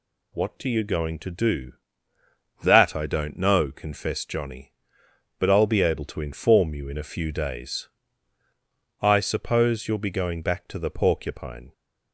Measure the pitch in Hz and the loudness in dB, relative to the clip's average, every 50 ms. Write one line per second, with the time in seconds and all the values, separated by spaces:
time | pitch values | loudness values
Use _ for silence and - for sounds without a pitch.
0 | _ _ _ _ _ _ _ 87 90 101 _ _ - - 117 113 107 101 98 85 | _ _ _ _ _ _ _ -4 -4 -4 _ _ -6 -2 -2 -2 0 0 0 0
1 | 82 80 82 76 - 95 85 - 113 113 92 71 64 65 - _ _ _ _ _ | 0 -2 -4 -4 -6 -8 -4 0 0 0 0 0 -6 -12 -16 _ _ _ _ _
2 | _ _ _ _ _ _ _ _ _ _ _ _ - 90 98 113 98 - - 78 | _ _ _ _ _ _ _ _ _ _ _ _ 4 6 8 8 6 6 0 -4
3 | 78 73 - 78 76 76 - - 92 98 101 92 78 69 65 - - 78 71 - | -2 -2 -2 -2 -2 -4 -4 0 2 4 4 4 2 0 -4 -10 -10 -10 -10 -6
4 | - 80 73 - - - - 80 71 69 67 65 64 _ _ _ _ _ _ _ | -6 -6 -6 -6 -8 -6 -6 -6 -6 -8 -12 -14 -16 _ _ _ _ _ _ _
5 | _ _ _ _ _ _ _ _ 92 92 98 101 107 104 110 101 90 82 80 - | _ _ _ _ _ _ _ _ 2 4 4 4 4 4 4 2 4 2 2 -2
6 | 73 - - 80 76 73 69 - - 117 113 104 90 78 76 71 69 69 69 76 | -6 -8 -6 -6 -6 -6 -8 -2 4 6 6 6 6 2 -4 -6 -8 -6 -6 -8
7 | 76 - - 92 82 78 73 80 76 69 64 60 62 - - - - _ _ _ | -8 -8 -6 -4 -4 -4 -2 -4 -4 -4 -6 -8 -10 -10 -10 -12 -12 _ _ _
8 | _ _ _ _ _ _ _ _ _ _ _ _ _ _ _ _ _ _ _ _ | _ _ _ _ _ _ _ _ _ _ _ _ _ _ _ _ _ _ _ _
9 | 107 104 104 101 101 - - 104 - - 120 120 120 120 117 113 - - 110 101 | 2 4 4 4 2 -2 -4 -4 -2 0 2 2 2 2 0 -2 -2 -4 -4 -2
10 | 104 101 87 95 90 87 85 82 80 90 87 - _ - - 90 82 76 - - | -2 -4 -2 -2 -2 -2 -4 -4 -2 -4 -4 -4 _ -12 -8 -6 -6 -4 -2 2
11 | 104 92 85 - - - 71 - 78 65 58 58 60 67 _ _ _ _ _ _ | 2 2 2 2 -4 -8 -8 -8 -12 -12 -12 -12 -16 -18 _ _ _ _ _ _
12 | _ _ | _ _